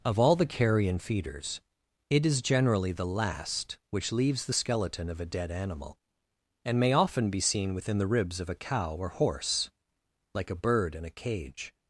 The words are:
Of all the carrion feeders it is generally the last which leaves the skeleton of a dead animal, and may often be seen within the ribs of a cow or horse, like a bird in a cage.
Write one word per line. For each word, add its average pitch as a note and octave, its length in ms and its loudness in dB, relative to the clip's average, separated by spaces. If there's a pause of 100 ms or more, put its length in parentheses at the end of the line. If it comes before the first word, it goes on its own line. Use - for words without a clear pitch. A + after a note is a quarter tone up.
Of A2 140 2
all C3+ 180 8
the E3+ 120 2
carrion G#2+ 500 2
feeders E2+ 640 -4 (500)
it D3 160 4
is C#3+ 160 4
generally A2+ 520 4
the F2+ 120 -2
last F#2 720 -4 (120)
which G2+ 240 -2
leaves C3 320 0
the B2 80 -4
skeleton F#2+ 580 -2
of E2 100 -6
a E2+ 60 -4
dead F2 240 -4
animal, E2+ 480 -6 (640)
and A#2+ 160 2
may B2+ 140 4
often C#3 380 2
be G2 80 -2
seen F#2+ 340 0
within G2+ 240 -2
the G2 80 2
ribs F#2+ 340 0
of F2 80 -6
a F2+ 80 -4
cow F2+ 380 -4
or F2 160 -6
horse, - 600 -2 (640)
like F#2+ 160 -6
a F#2 60 -4
bird F#2+ 400 0
in D#2+ 100 -8
a E2 40 -8
cage. F2 640 -8 (160)